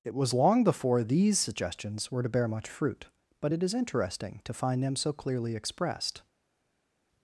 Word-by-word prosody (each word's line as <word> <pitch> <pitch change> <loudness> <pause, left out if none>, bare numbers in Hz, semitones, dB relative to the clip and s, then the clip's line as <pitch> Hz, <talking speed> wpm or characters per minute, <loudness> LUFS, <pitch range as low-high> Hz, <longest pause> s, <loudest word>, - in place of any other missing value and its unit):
It 115 - -8
was 135 -2 +1
long 185 - +6
before 130 - +3
these 185 - +4
suggestions 105 - -2
were 125 -1 -2
to 125 - -2
bear 120 +1 +2
much 110 -2 -5
fruit, - - -4 0.3
but 150 +2 0
it 165 +2 0
is 185 +3 +1
interesting 250 0 -3
to - - -7
find 130 -1 -1
them 135 0 -1
so 150 +4 +1
clearly 120 -5 -4
expressed. 110 - -3
130 Hz, 175 wpm, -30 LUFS, 115-155 Hz, 0.3 s, long